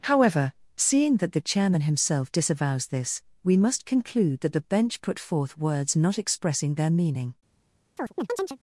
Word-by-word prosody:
However, 220 Hz, -, +3 dB, 0.2 s
seeing 280 Hz, -1 st, +4 dB
that 175 Hz, -4 st, -2 dB
the 155 Hz, -, 0 dB
Chairman 195 Hz, -1 st, +2 dB
himself 145 Hz, -2 st, +1 dB
disavows 145 Hz, -6 st, 0 dB
this, 130 Hz, -2 st, -4 dB, 0.2 s
we 185 Hz, 0 st, +4 dB
must 225 Hz, +7 st, +2 dB
conclude 230 Hz, -, 0 dB
that 160 Hz, -, -2 dB
the 155 Hz, -, 0 dB
bench 205 Hz, +9 st, 0 dB
put 190 Hz, -, -5 dB
forth 150 Hz, -4 st, -4 dB
words 150 Hz, -2 st, -1 dB
not 180 Hz, +7 st, +2 dB
expressing 155 Hz, -7 st, -1 dB
their 155 Hz, +1 st, 0 dB
meaning. 140 Hz, -8 st, -1 dB
160 Hz, 145 wpm, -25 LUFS, 145-200 Hz, 0.2 s, seeing